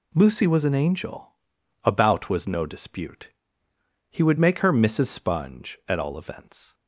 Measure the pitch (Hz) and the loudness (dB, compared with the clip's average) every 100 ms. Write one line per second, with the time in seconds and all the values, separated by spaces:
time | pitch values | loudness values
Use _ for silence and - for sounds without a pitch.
0 | _ 156 208 208 185 160 143 139 156 185 | _ 4 4 4 2 2 2 0 0 -2
1 | - - - _ _ _ _ _ - 101 | -6 -12 -18 _ _ _ _ _ -2 2
2 | 107 90 - 90 95 85 78 - - - | 2 2 -2 -4 -2 -4 -6 -8 -10 -10
3 | 80 - - _ _ _ _ _ _ _ | -10 -14 -20 _ _ _ _ _ _ _
4 | _ - 160 156 165 180 190 131 110 - | _ 0 2 4 2 2 2 4 2 2
5 | 131 - - 82 65 64 - - - 87 | -2 -2 -2 -4 -6 -14 -18 -18 -6 -4
6 | 71 71 - - _ - - _ | -4 -8 -12 -16 _ -18 -18 _